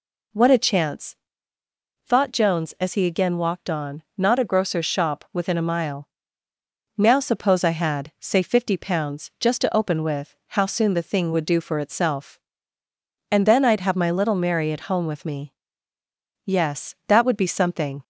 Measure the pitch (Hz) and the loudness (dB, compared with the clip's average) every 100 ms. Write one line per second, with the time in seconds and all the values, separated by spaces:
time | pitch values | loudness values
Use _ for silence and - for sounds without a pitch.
0 | _ _ _ 208 247 262 - 185 156 143 | _ _ _ 2 4 4 2 0 -2 -6
1 | - - _ _ _ _ _ _ _ _ | -14 -20 _ _ _ _ _ _ _ _
2 | _ 247 277 - 208 170 160 - 185 - | _ 0 0 2 2 2 -4 -6 -4 0
3 | 180 165 185 175 170 175 - 151 143 147 | -2 0 0 0 -2 -4 -6 -6 -6 -10
4 | _ - 190 247 220 185 190 175 160 - | _ -2 0 2 2 0 0 -4 -2 -2
5 | 165 147 - 180 175 170 165 170 156 143 | -2 -4 -6 -6 -2 -2 -2 -2 -4 -8
6 | 147 _ _ _ _ _ _ _ _ - | -14 _ _ _ _ _ _ _ _ 2
7 | 208 269 - 226 208 185 175 160 165 147 | 4 4 2 -2 2 4 2 0 -2 -2
8 | 139 _ - 190 180 240 - 180 - 170 | -8 _ -2 0 2 0 0 -4 -2 -2
9 | 147 147 - _ 233 247 - 214 208 160 | -2 -8 -14 _ -2 0 0 0 0 -2
10 | 156 147 143 _ _ - 196 - 214 170 | 0 -4 -6 _ _ -4 -2 0 0 0
11 | 165 196 170 165 160 170 - 151 147 - | -2 -2 0 -2 0 -2 0 -4 -4 -2
12 | 170 139 - _ _ _ _ _ _ _ | -2 -2 -10 _ _ _ _ _ _ _
13 | _ _ _ 208 202 247 269 214 185 180 | _ _ _ 2 4 4 4 2 0 0
14 | 175 180 214 190 175 170 156 151 - 185 | 0 0 0 0 0 0 -2 -4 -4 -4
15 | 165 151 165 143 143 _ _ _ _ _ | -2 -6 -8 -8 -10 _ _ _ _ _
16 | _ _ _ _ - 185 156 147 - - | _ _ _ _ -4 0 0 -4 -12 -18
17 | - 208 233 214 185 - 175 - 147 139 | 2 4 4 0 -2 0 -2 0 -6 -6